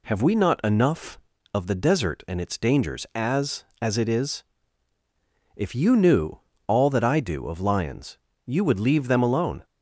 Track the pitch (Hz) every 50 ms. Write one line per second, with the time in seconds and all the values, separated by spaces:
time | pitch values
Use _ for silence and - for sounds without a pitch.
0 | _ - 110 95 117 170 220 226 196 175 - - - 107 107 104 123 143 165 -
1 | - - - - _ _ _ _ _ _ - 101 87 92 101 92 92 151 196 175
2 | 120 85 - - - - 92 87 85 - - - - 117 139 143 107 76 65 -
3 | - - _ 113 110 117 131 139 143 139 - - _ _ _ _ 113 110 101 120
4 | 113 113 113 117 135 143 - - _ _ _ _ _ _ _ _ _ _ _ _
5 | _ _ _ _ _ _ _ _ _ _ _ - - - - 120 156 226 254 226
6 | 185 175 147 90 78 - - - _ _ _ _ _ - 107 123 135 143 139 120
7 | 110 117 139 156 113 92 80 69 58 65 82 82 95 101 101 98 85 71 64 50
8 | - - - _ _ _ _ _ _ - 123 175 208 170 113 95 107 127 151 156
9 | 131 120 127 123 123 120 123 151 175 123 69 - - _ _ _